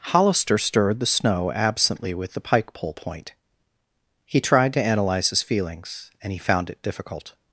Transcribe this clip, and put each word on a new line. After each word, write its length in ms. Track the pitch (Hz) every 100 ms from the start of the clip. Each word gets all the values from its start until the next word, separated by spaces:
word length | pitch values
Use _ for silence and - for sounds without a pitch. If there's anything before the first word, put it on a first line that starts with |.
Hollister 520 | - 170 196 180 - 107
stirred 420 | - 113 101 113
the 60 |
snow 460 | 120 - 117 90 90
absently 600 | 71 110 113 - 107 95
with 200 | 87 92
the 80 | -
pike 320 | - 117 -
pole 200 | - 82
point. 420 | - - 80 - _ _ _ _ _ _ _ _ _
He 160 | _ 143
tried 320 | - 135 131
to 60 | 135
analyze 480 | 110 107 98 92 -
his 140 | 92
feelings, 680 | - 107 85 85 - - - _
and 100 | 101
he 80 | 92
found 300 | - 92 87
it 120 | -
difficult. 500 | 104 - - 80 - _ _